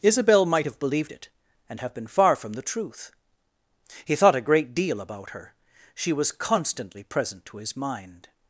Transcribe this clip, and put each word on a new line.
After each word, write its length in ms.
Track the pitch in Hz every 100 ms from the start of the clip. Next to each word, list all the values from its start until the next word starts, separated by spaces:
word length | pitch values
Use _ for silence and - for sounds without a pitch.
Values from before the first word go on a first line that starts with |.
Isabel 440 | 202 233 226 208
might 220 | 180 165
have 140 | 151 -
believed 340 | 139 151 147
it 180 | - - _ _ _ _
and 120 | 117
have 140 | 127
been 120 | - 113
far 300 | - 190 139
from 160 | 110
the 100 | 110
truth. 500 | - 233 202 - - _ _ _ _ _ _ _ - -
He 120 | - 151
thought 200 | 196 135
a 40 |
great 340 | 117 156 135
deal 260 | 123 185 107
about 300 | 95 101 98
her; 240 | - - _ _ _ _
she 180 | - 175
was 200 | 147 143
constantly 680 | - - 220 147 - 101 101
present 420 | - 151 117 95 -
to 120 | 107
his 180 | 107 -
mind. 520 | 139 117 95 87 - _